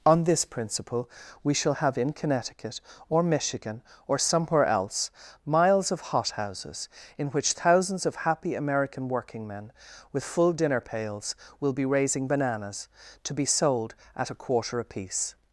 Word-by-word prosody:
On 160 +2 +7
this 165 -3 +4
principle, 120 +1 -5 0.3
we 145 - +2
shall 145 +1 +2
have 135 -4 +1
in 120 +5 0
Connecticut, 145 -6 -4 0.3
or 160 +1 +4
Michigan, 130 -8 -1 0.2
or 140 - +2
somewhere 160 +1 +4
else, 95 +2 0 0.3
miles 185 +6 +5
of 185 - -2
hothouses 100 -3 -3 0.3
in 145 - -2
which 140 0 +2
thousands 180 +1 +3
of - - -4
happy 160 +2 0
American 140 -2 -1
workingmen, 110 -3 -7 0.4
with 140 -1 -3
full 175 0 +3
dinner 155 -6 +1
pails, 110 -2 -6 0.2
will 140 -1 0
be 135 +1 -1
raising 135 0 +1
bananas, 115 -8 -2 0.4
to - - -3
be 145 0 -1
sold 125 -6 +2 0.2
at - - -4
a - - -8
quarter 120 -1 -2
apiece. 100 -5 -4
140 Hz, 145 wpm, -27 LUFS, 115-160 Hz, 0.4 s, On